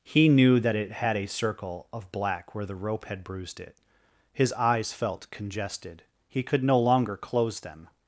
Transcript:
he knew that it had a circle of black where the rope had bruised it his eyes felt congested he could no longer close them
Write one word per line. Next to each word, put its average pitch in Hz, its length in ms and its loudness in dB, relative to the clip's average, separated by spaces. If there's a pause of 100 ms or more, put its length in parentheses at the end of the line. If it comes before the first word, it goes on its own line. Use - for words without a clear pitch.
he 156 260 6
knew 127 300 8
that 113 160 0
it 107 160 -4
had 113 240 -2
a 98 120 -4
circle 95 640 -6
of 110 180 -12
black 98 440 -6
where 104 100 -6
the 98 100 -10
rope 107 300 -6
had 98 180 -10
bruised 92 360 -12
it 90 160 -16 (580)
his 131 200 0
eyes 117 400 0
felt 98 380 -6
congested 101 720 -10 (260)
he 131 140 -4
could 131 200 0
no 131 160 4
longer 120 380 2
close 117 440 -2
them 80 280 -16 (180)